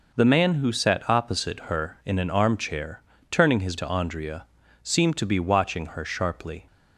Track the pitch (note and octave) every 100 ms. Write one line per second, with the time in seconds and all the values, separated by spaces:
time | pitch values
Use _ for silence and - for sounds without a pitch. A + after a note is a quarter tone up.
0 | _ - A#2+ D3 F3+ D#3 C3 A2 A2 F#2
1 | - A#2 - F#2 - F2 - D#2+ D#2 -
2 | - F#2+ F2 G2 G#2+ G#2+ - D2+ D2+ -
3 | _ _ _ - D#3+ A#2 F#2 F2+ D2+ F#2
4 | F2 D#2+ D#2 D#2 - _ _ _ - -
5 | E3+ D#3 G2+ G2 F2 G2 F#2 F2 D#2 -
6 | D#2 - F2+ - E2 D#2+ - _ _